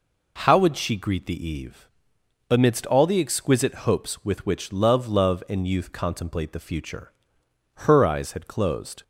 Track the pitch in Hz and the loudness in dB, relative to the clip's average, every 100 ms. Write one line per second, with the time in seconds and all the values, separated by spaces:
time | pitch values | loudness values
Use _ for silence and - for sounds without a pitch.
0 | _ _ _ - - 170 185 143 - 104 | _ _ _ -4 4 4 4 0 -4 -4
1 | 104 92 - 82 82 73 64 - _ _ | -2 -4 -4 -8 -6 -8 -10 -18 _ _
2 | _ _ _ _ _ 123 127 113 - 127 | _ _ _ _ _ 4 4 2 0 2
3 | 165 196 143 - - 127 127 - - 87 | 4 2 -2 -4 2 2 2 -2 -2 0
4 | - - 104 92 - 87 - 95 110 127 | -2 -10 -6 -4 -4 -4 -6 0 2 2
5 | 120 101 92 90 - 98 92 92 - - | 2 2 2 0 -4 -4 -2 -4 -4 -6
6 | 87 87 85 85 78 80 - 80 - - | -6 -6 -8 -6 -6 -10 -8 -8 -8 -16
7 | - _ _ _ _ _ _ _ - 151 | -16 _ _ _ _ _ _ _ 4 6
8 | 92 73 71 - - - 95 62 - - | 6 0 -6 -10 -10 -2 -2 -2 -8 -18